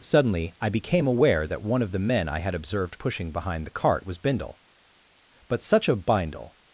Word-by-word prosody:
Suddenly 110 - +2
I 105 - 0
became 130 - +1
aware 120 -11 +4
that 75 - -6
one 120 +4 +1
of 105 - -6
the 100 - -3
men 105 -2 +1
I 80 +1 -3
had 95 +1 -3
observed 90 +2 -4
pushing 80 -3 -4
behind 85 -3 -5
the - - -15
cart - - +1
was 90 -2 -8
Bindle; 130 +3 -3 0.9
but - - -2
such 220 +1 +5
a - - +5
Bindle. 85 -4 -2
95 Hz, 195 wpm, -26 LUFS, 85-120 Hz, 0.9 s, such